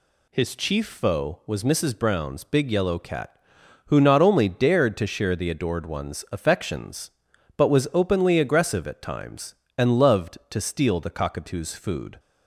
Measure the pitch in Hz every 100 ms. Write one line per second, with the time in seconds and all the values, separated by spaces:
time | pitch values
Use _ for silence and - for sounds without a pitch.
0 | _ _ _ - 120 - - 202 214 -
1 | 110 78 71 90 - 104 120 160 156 110
2 | 113 92 73 69 - 147 139 101 92 87
3 | - 67 50 _ _ _ - _ - 147
4 | 143 139 185 190 101 87 131 185 123 101
5 | 104 - 98 87 87 80 85 85 80 73
6 | 71 - - 107 151 180 - 69 52 -
7 | - _ _ _ _ - 143 139 143 175
8 | 185 196 185 170 131 151 170 95 73 -
9 | - 60 55 57 - _ _ - 123 120
10 | 139 104 85 - _ 110 - - 131 87
11 | 87 - 87 - 78 87 80 - - 76
12 | 53 - _ _